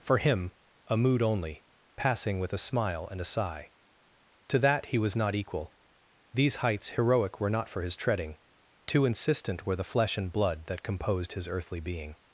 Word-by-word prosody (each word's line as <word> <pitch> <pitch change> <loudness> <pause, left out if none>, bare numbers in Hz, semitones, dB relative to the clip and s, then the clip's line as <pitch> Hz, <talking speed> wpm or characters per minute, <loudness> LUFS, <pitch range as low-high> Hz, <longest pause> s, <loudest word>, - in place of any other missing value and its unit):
For 130 - +3
him, 105 -13 +1 0.4
a 110 - 0
mood 125 +1 +3
only, 100 -9 -2 0.3
passing 100 -2 +1
with 90 +1 -5
a 100 - +5
smile 105 -11 -2
and 95 -2 -8
a 90 - +5
sigh. 90 -9 0 0.8
To - - +4
that 140 +1 +3
he 125 - -1
was 110 -3 +1
not 105 -3 0
equal; 105 -1 -6 0.6
these 135 +3 +4
heights 110 -6 0
heroic 120 -4 +2
were 100 -1 -1
not 110 +1 -2
for 95 - -6
his 90 0 +1
treading. 80 -1 -2 0.5
Too 140 -2 +4
insistent 115 - +3
were 95 - 0
the 95 - -5
flesh 110 +1 0
and 95 -4 -4
blood 85 -6 -1
that 90 -1 -7
composed 95 -2 -2
his 90 -3 -3
earthly 90 -2 -6
being. 80 -3 -9
100 Hz, 185 wpm, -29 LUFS, 90-115 Hz, 0.8 s, a